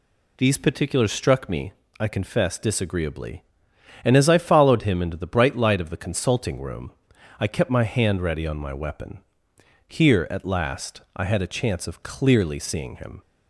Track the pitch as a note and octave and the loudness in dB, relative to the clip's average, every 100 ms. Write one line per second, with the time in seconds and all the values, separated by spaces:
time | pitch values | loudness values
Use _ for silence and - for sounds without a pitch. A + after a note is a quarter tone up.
0 | _ _ _ _ C3 C#3 D#3 - D3 C3+ | _ _ _ _ 0 2 -2 0 -2 2
1 | G#2+ - - C3 - D#2+ C2+ _ _ _ | 0 0 2 2 0 -6 -6 _ _ _
2 | G#2+ - F#2 A#2+ F2+ - A2 - F2+ F2+ | -4 -4 -4 0 -2 -2 -4 -2 -4 -4
3 | D#2 C#2+ A1+ D#2+ _ _ _ _ _ - | -4 -6 -12 -12 _ _ _ _ _ -4
4 | A#2 C3+ C#3 E3+ - D#3+ C#3 A#2 G#2 F2+ | 4 6 6 2 6 6 6 4 2 -2
5 | F2 E2 E2+ A#2+ B2 A#2+ A2 G2 D#2+ E2 | -2 -6 -2 2 2 2 0 0 -2 -8
6 | F#2 F2+ - B2 - B1+ C2+ A#1 B1 _ | -8 -4 0 0 -2 -8 -10 -10 -14 _
7 | _ _ - - G#2+ - - B2 A2 B2+ | _ _ -20 -6 -4 0 2 2 2 0
8 | A2 F#2+ F2+ D#2+ D#2+ D2+ C#2+ C#2 D2+ - | 0 0 -2 -2 -4 -6 -8 -6 -8 -8
9 | - - _ _ _ _ _ _ _ - | -14 -16 _ _ _ _ _ _ _ 2
10 | D#3+ G2+ D#2 F#2 F2+ F#2 D2 C2 - - | 4 6 2 -6 -4 -2 -2 -6 -12 -16
11 | _ - F#2 G#2+ F2+ - B2 F2+ - - | _ -8 -2 -2 -2 -4 -2 -2 -6 -12
12 | - - C3+ A#2+ E2+ C#2+ - E2 C2 - | -16 -2 4 4 2 -4 -6 -6 -8 -12
13 | - E2+ _ _ | -16 -16 _ _